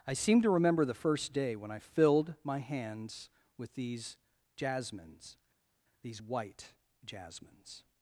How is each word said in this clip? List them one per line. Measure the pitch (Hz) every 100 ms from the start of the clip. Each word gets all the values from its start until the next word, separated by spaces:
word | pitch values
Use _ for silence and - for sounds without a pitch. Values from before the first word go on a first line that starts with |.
| -
I |
seem | 135 - 233
to | 220
remember | 175 170 165
the | 139
first | 113 160 151 -
day | 139 135 107
when | 104
I | 107
filled | - - 151 151 156 156
my | 147 139
hands | 135 143 113 107 110 - - _ _ -
with | 113
these | - 120 117 110 - _ _ _ -
jasmines, | 139 131 120 101 82 78 - - _ _ _ _ _ _
these | 123 107
white | 110 123 101 - - _ _ _
jasmines. | - 101 85 - - _ - - _ _